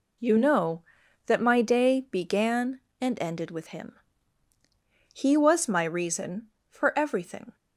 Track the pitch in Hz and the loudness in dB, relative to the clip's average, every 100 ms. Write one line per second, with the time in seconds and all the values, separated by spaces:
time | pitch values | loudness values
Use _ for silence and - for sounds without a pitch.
0 | _ _ 240 220 269 269 165 165 _ _ | _ _ 2 4 4 2 0 -6 _ _
1 | _ _ - 165 233 240 226 240 254 262 | _ _ -2 2 4 2 2 2 4 2
2 | 262 185 175 202 220 240 247 262 _ _ | -2 -6 -2 0 0 -2 -4 -8 _ _
3 | 254 240 165 165 165 165 - 170 - _ | -6 -4 -4 -6 -8 -10 -10 -14 -14 _
4 | _ _ _ _ _ _ _ _ _ _ | _ _ _ _ _ _ _ _ _ _
5 | _ - 269 302 294 330 - 180 165 175 | _ -4 2 4 4 2 0 -2 -2 -4
6 | 175 - - 185 226 _ _ - 285 - | -4 -6 -6 -10 -12 _ _ -2 0 0
7 | 302 214 170 - - _ _ | -2 -4 -6 -16 -16 _ _